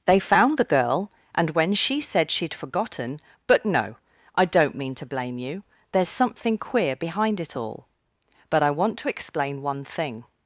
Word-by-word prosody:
They 185 +1 +7
found 260 +9 +5
the 245 - +5
girl, 140 - +1 0.2
and 165 -2 +2
when 165 +4 +2
she 270 +8 +2
said 165 - +1
she'd 170 -3 0
forgotten 135 - -5 0.3
but - - +5
no, - - 0 0.4
I 185 - +5
don't 165 -5 +3
mean 135 -1 -6
to - - -9
blame 125 -1 -5
you. 140 +11 -7 0.3
There's 185 -2 +2
something 235 -3 0
queer 225 - 0
behind 205 +7 -1
it 165 -4 -7
all. 115 -4 -8 0.6
But 155 -1 +3
I 145 - +4
want 185 +9 0
to 290 - -3
explain 140 - -3
one 140 0 -4
thing. 135 -6 -6
165 Hz, 180 wpm, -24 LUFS, 140-205 Hz, 0.6 s, They